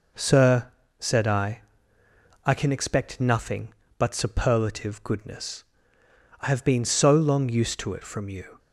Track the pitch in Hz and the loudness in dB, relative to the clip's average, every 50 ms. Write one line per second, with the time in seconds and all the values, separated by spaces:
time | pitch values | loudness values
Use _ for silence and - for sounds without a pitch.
0 | _ _ _ - - - 143 135 131 127 127 123 - - _ _ _ _ _ _ | _ _ _ -8 0 4 6 6 8 6 4 2 -2 -8 _ _ _ _ _ _
1 | - - - 117 107 110 104 101 101 104 110 - _ _ _ _ _ _ _ _ | -6 -2 0 0 0 2 0 -2 -2 -4 -8 -12 _ _ _ _ _ _ _ _
2 | _ _ _ _ _ _ _ _ _ - 135 - - 143 135 131 - - - 139 | _ _ _ _ _ _ _ _ _ -2 0 0 0 -2 -2 -2 -4 -2 -2 -2
3 | - - - - 127 123 117 110 - - 110 - 107 107 - _ _ _ _ _ | -2 -2 -6 -2 0 0 0 0 -2 -6 -8 -8 -8 -12 -16 _ _ _ _ _
4 | 123 117 - - - - - - - 135 120 113 110 107 - - - 104 104 - | -2 -2 0 -4 -6 -2 -2 0 2 2 2 2 0 -2 -4 -6 -10 -10 -10 -10
5 | _ - 113 101 - - - - - - - - _ _ _ _ _ _ _ _ | _ -4 -4 -4 -4 -14 -14 -12 -12 -12 -12 -14 _ _ _ _ _ _ _ _
6 | _ _ _ _ _ _ - _ - 139 139 127 - 147 131 120 117 - - - | _ _ _ _ _ _ -18 _ -4 -2 -2 0 0 0 0 0 0 -2 0 4
7 | - 143 143 160 160 147 139 139 139 123 117 117 117 - - - - 110 90 - | 6 6 6 6 4 2 0 0 0 0 0 0 0 -2 -4 -8 -8 -8 -8 -10
8 | - - - 110 101 98 98 92 90 - - _ _ _ | -12 -12 -10 -10 -10 -8 -10 -12 -14 -16 -20 _ _ _